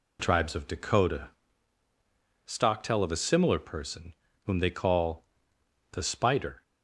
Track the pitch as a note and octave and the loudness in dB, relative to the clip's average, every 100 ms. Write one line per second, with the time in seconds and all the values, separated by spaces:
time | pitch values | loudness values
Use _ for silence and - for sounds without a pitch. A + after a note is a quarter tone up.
0 | _ _ - F2 E2 F2+ D2 D2 - G#2+ | _ _ 2 2 2 -6 -8 -10 2 4
1 | F2+ D2 - _ _ _ _ _ _ _ | 4 0 -10 _ _ _ _ _ _ _
2 | _ _ _ _ - - A2+ G#2+ - A2 | _ _ _ _ -14 0 2 2 0 0
3 | F2+ E2 - E3+ E3+ F2 - D#2 C#2+ - | 0 -2 0 2 2 0 -4 -10 -10 -14
4 | E2 - _ _ - F#2 F2+ - F#2+ F2+ | -16 -20 _ _ -4 0 0 0 2 2
5 | E2 D#2+ _ _ _ _ _ _ _ - | 2 -4 _ _ _ _ _ _ _ -8
6 | F2 - A#2 C3+ C#2+ - _ _ | -6 0 0 0 -4 -12 _ _